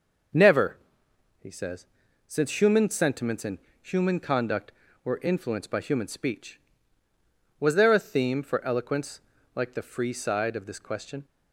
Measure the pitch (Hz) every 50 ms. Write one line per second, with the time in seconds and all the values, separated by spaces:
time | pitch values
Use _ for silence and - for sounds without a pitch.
0 | _ _ _ _ _ _ - 151 196 208 160 139 104 87 - _ _ _ _ _
1 | _ _ _ _ _ _ _ _ _ 95 - - 101 87 90 - - _ _ _
2 | _ _ _ _ _ _ - - 151 - - - 202 208 214 220 220 190 - -
3 | 175 143 123 - 123 117 113 107 - 107 98 - _ _ _ _ _ - - 185
4 | 185 185 185 170 - - 139 123 117 107 107 101 - - _ _ _ _ _ _
5 | _ 131 127 - - 170 185 170 - 123 110 104 - - - 104 - - 151 123
6 | 104 92 - - - 139 107 - - - - _ _ _ _ _ _ _ _ _
7 | _ _ _ _ _ _ _ _ _ _ _ _ 143 151 147 185 214 226 220 196
8 | - - - 139 127 123 131 139 143 - - 113 - 131 120 123 120 - 143 143
9 | 143 - - - _ _ _ _ _ _ _ 123 123 123 - 120 - - - -
10 | 123 123 120 - - 120 104 104 110 117 110 107 95 104 107 - - - 110 104
11 | - - - 139 143 _ _ _ _ _